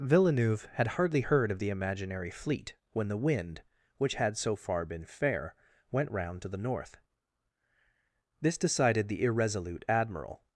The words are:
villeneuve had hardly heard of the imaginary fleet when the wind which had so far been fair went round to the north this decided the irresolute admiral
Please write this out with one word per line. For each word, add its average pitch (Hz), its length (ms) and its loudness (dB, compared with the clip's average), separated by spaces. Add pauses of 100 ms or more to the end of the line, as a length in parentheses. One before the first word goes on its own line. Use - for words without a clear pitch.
villeneuve 131 720 4
had 120 140 2
hardly 156 340 0
heard 123 320 2
of 92 80 -2
the 101 120 -2
imaginary 95 600 -4
fleet - 460 -6 (160)
when 107 160 -2
the 104 80 -2
wind 107 460 -2 (340)
which 139 180 0
had 107 220 0
so 110 180 0
far 87 300 -2
been 82 200 -8
fair 101 520 -2 (340)
went 139 200 -2
round 90 320 -4
to 95 60 -8
the 95 100 -6
north 110 400 -6 (1400)
this - 200 0
decided 110 500 4
the 104 160 0
irresolute 107 640 0
admiral 110 540 -2 (120)